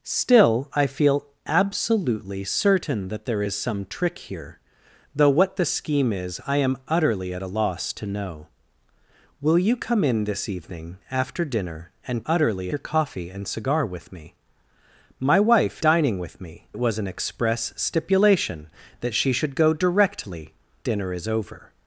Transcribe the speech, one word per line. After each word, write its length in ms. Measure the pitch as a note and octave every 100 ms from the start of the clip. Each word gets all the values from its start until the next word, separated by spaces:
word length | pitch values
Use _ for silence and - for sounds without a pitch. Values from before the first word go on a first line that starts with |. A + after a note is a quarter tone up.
"Still, 640 | - - - B3 C#3+ A2+ C#3
I 140 | D3 C#3+
feel 400 | - C#3+ C#3 - _
absolutely 960 | - D#3+ G3 - - A3 C#3+ A2 F#2+ G2
certain 640 | G2 - G3+ F#3+ - A2+ F#2+
that 160 | G#2+
there 180 | - G#2+
is 120 | G#2 -
some 280 | - G2+
trick 340 | G2 - F3 -
here, 400 | - F2 C#2+ - _ _ _ _ _
though 140 | C3+ D3
what 280 | C#3 F#3 -
the 100 | E3+
scheme 440 | - - C#3+ B2+
is 300 | G2 F2+ F2 -
I 100 | C#3+
am 220 | C3 C3 -
utterly 460 | E3+ D3+ G2+ F#2
at 80 | F2+
a 60 | F#2+
loss 440 | G#2 G#2 E2+ -
to 120 | - G#2
know. 420 | G2+ G2 D#2 D2+ _ _ _ _ _ _ _ _ _
Will 160 | D3 E3+
you 180 | F#3+ A#3+
come 260 | - A3+
in 220 | D3+ A2+
this 240 | G#2 G2 -
evening 500 | F#2 - E2+ E2 F#2 _
after 340 | C3 B2+ -
dinner 480 | D#3+ A#2 F2+ D#2 D#2+ _ -
and 180 | A2+ C3
utterly 460 | E3+ C3+ F#2+ F#2
your 100 | C#3+
coffee 500 | - D#3+ D3 F#2+ F2
and 180 | F#2+ G2+
cigar 360 | - A2+ D#3
with 280 | A2+ F2+ -
me? 220 | F2+ F2 _ _ _ _ _ _ _ _ _
My 220 | C3+ F3
wife 420 | G#3 A3+ G#2 -
dining 380 | D#3 E3+ D3 F#2+
with 220 | E2+ -
me, 280 | F2 F2 _
it 80 | A2
was 180 | A#2+ G#2
an 100 | G2
express 640 | - - - A2+ A2+ - -
stipulation 960 | - D#3+ - F#3+ G#3 G3 - D#2+ D2+ - - -
that 120 | A#2+
she 180 | A2 C#3
should 240 | B2 D3 C3+
go 180 | D#3+
directly 840 | D#3 F3+ F3+ G3 - G2+ E2+ D2+ _ _ _
dinner 300 | - G#2 F#2+
is 140 | F2+ F#2+
over." 440 | A2 G2+ F2 - _